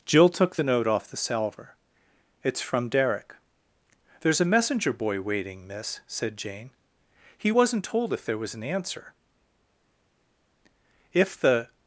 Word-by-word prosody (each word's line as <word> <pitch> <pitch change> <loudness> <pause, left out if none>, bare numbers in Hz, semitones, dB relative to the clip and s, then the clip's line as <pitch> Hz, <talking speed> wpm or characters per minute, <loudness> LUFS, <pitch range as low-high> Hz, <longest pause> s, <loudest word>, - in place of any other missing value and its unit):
Jill 165 +3 +9
took 185 +1 +1
the 160 - +1
note 125 -4 +2
off 110 -2 +1
the - - -13
salver. 110 -3 -3 0.7
"It's - - -1
from 120 -2 -2
Derek." 135 +1 0 0.9
"There's 160 +1 +3
a - - +5
messenger 230 +4 +3
boy 105 -4 -3
waiting, 95 -2 -5
miss," 105 +2 -7
said 110 -2 -5
Jane. 105 +4 -9 0.7
"He 210 - +1
wasn't 235 -3 +4
told 230 0 -1
if - - -4
there 110 - -2
was 110 0 -6
an 110 - -11
answer." 185 +7 -5 2.0
"If 190 +2 +3
the 120 -1 +3
125 Hz, 140 wpm, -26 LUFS, -, 2.0 s, Jill